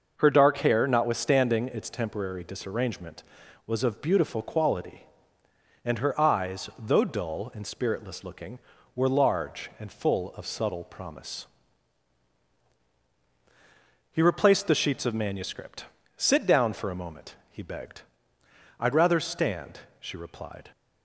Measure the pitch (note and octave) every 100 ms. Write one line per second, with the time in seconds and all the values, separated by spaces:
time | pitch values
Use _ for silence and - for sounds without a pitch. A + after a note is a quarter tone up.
0 | _ _ D3 C#3+ C#3+ C#3+ D3 A2+ C3+ A#2+
1 | A2+ A#2+ - C3+ B2 A2+ B2 A2+ - -
2 | A2 G#2+ F#2+ F#2 F2 F#2+ F#2+ G#2+ B2 G#2
3 | E2+ - - - - - - A2 A#2+ G#2+
4 | D3+ F#3+ D#3 A2 - D#3+ D#3 F#2 F2 -
5 | - _ _ _ _ _ _ _ A#2+ A2+
6 | C#3 C#3+ D3+ G#2 F#2 F#2+ - - A2 D#3
7 | A3+ A2+ E2+ D#2+ A#2 G#2+ G2+ - A#2+ G#2
8 | F#2+ - F#2 - E2+ B2 _ _ _ -
9 | C3 C3+ C3 F2+ D2+ - - - G#2 -
10 | D#3+ G#2+ F2+ - - - A2 F2 F2 -
11 | F2+ D2+ - - - _ _ _ _ _
12 | _ _ _ _ _ _ _ _ _ _
13 | _ _ _ _ _ _ _ _ _ _
14 | _ - E3 E3+ G3+ G3 - D#3 D3 C3+
15 | B2 A2 G#2 G2 F#2 - - - - _
16 | _ _ - D4 F#3 D3 A#2 G#2 G2+ F2+
17 | F2 D#2 - - _ - F2 E2 B1+ -
18 | - _ _ _ _ _ - _ B2 C#3+
19 | E3+ E3+ - - D3 F2 C#2 - - _
20 | - E2+ E2 - D2+ - - _ _ _